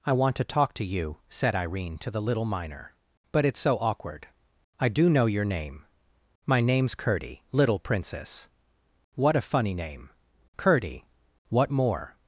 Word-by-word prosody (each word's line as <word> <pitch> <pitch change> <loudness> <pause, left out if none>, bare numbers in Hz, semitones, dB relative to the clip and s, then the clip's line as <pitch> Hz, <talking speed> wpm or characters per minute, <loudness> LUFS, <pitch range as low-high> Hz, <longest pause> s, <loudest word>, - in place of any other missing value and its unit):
'I 135 - +2
want 130 0 +3
to 130 - +1
talk 145 +2 +1
to 110 - -4
you,' 90 -5 -5
said - - +1
Irene 90 -2 -4
to - - -6
the 110 0 -4
little 115 0 -1
miner; 85 - -7 0.4
'but 150 -1 +3
it's 140 -5 +2
so - - +3
awkward! - - -4 0.5
I 125 - +2
do 160 +10 +4
know 135 -7 +5
your 105 -2 +1
name.' 75 -7 -5 0.6
'My 130 -2 +4
name's 130 +1 +3
Curdie, - - -3
little - - +3
princess.' - - -3 0.7
'What 150 +4 +3
a 145 - +4
funny 110 -10 0
name! 75 -7 -9 0.5
Curdie! - - +2 0.4
What 130 +5 +3
more?' 130 -5 -1
110 Hz, 160 wpm, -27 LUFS, 90-130 Hz, 0.7 s, know